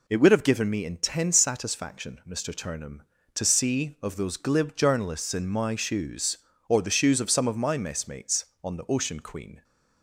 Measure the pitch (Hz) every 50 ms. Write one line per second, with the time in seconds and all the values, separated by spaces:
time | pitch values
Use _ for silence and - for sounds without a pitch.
0 | _ _ 110 110 131 190 214 156 - 139 127 117 110 104 107 104 90 80 87 -
1 | - - - 165 165 175 175 - - - 127 - - 110 - - 87 78 - -
2 | - - 64 - _ 87 90 - - - 82 - - 90 82 80 76 71 71 76
3 | - _ _ _ _ _ _ - 110 - - - 131 123 127 131 151 151 143 _
4 | - 101 92 101 98 92 87 - - 135 143 156 156 143 - - 147 143 135 120
5 | 104 87 80 - - - - 92 90 92 101 110 113 110 113 107 - - 127 104
6 | 82 67 58 60 - - - - _ _ _ _ _ _ 117 110 90 101 - -
7 | - 139 135 127 117 - - 139 127 120 107 113 120 139 160 139 98 78 76 -
8 | - - 69 65 - - - - - _ _ _ - 92 90 82 - - 135 131
9 | - - 85 78 - - - 80 58 50 - 73 _ _ _ _ _ _ _ _